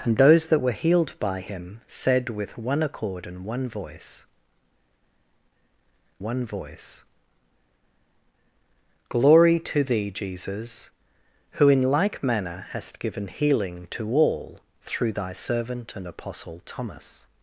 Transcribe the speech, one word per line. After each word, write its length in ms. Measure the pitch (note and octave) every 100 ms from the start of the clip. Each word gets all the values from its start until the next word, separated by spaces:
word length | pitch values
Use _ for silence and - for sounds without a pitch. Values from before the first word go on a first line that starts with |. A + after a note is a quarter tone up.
And 140 | A#2+ A2
those 300 | C3+ E3 -
that 140 | D3+
were 100 | B2+
healed 420 | A2+ D#3+ F3 D#3+ -
by 220 | G#2 F#2+
him 400 | - F#2+ F2+ A2 _
said 420 | - - C3 B2
with 280 | G#2+ G2+ -
one 240 | A2+ C#3+
accord 460 | D3+ - G#2 F#2 F2+
and 180 | F2+
one 240 | F#2 B2 B2+
voice 560 | G#2+ D#2+ D#2+ - - - _ _ _ _ _ _ _ _ _ _ _ _ _ _ _ _ _ _ _
one 240 | G2+ B2+ A#2+
voice," 580 | G2+ D2 D2+ - - _ _ _ _ _ _ _ _ _ _ _ _ _ _ _ _ _ _ _ _ _
Glory 500 | B2 C3+ D#3+ E3+ E3+
to 220 | - C#3+
thee, 280 | C3+ A2+ G2+
Jesus, 800 | F#2+ G2 F2+ - G2+ A#2 - - _ _ _ _ _ _
who 160 | - C#3+
in 140 | C3+
like 400 | B2+ D3 G3+ -
manner 440 | C3 A2+ F2+ F2+ -
hast 280 | A2+ - -
given 300 | A2+ G#2 G2
healing 580 | - D3 B2+ F#2+ F2 F2+
to 200 | - A2
all 500 | C3 C#3+ D#2 D2 E2 _ _
through 300 | - - A#2
thy 200 | G#2 F#2
servant 640 | F#2 - A#2+ A#2 B2 A2+ -
and 100 | F2+
apostle 540 | - G#2 - - E2+ -
Thomas! 580 | - A#2+ C#2+ - - - _